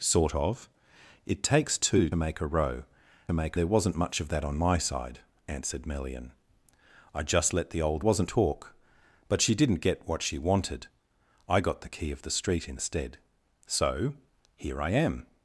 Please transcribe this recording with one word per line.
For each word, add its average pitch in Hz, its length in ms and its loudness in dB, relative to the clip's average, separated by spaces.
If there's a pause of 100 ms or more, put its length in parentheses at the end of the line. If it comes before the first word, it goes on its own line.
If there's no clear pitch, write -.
"Sort 78 340 2
of. 78 340 -2 (560)
It - 180 -2
takes - 340 2
two 87 380 4
make 80 280 -2
a 78 40 -2
row, 71 360 0 (500)
make 80 280 0
there 85 100 2
wasn't 92 300 2
much - 240 -2
of 76 80 -6
that 76 160 -2
on 73 120 -4
my 85 200 4
side," 62 420 -6 (300)
answered 67 360 -8
Melian. 65 460 -8 (840)
"I 76 100 -4
just 85 300 2
let 87 180 0
the 82 100 -2
old 78 240 0
wasn't 98 300 2
talk, - 520 0 (520)
but 98 140 2
she 110 140 4
didn't 117 200 4
get - 320 0
what 82 140 -4
she - 160 -6
wanted. 87 480 0 (640)
I 92 120 4
got 87 220 -2
the - 60 -14
key 76 240 -6
of 65 100 -8
the 69 80 -10
street - 380 -2
instead 65 500 -6 (480)
so, 80 480 0 (420)
here 69 240 -6
I 78 100 -2
am. 113 360 0 (180)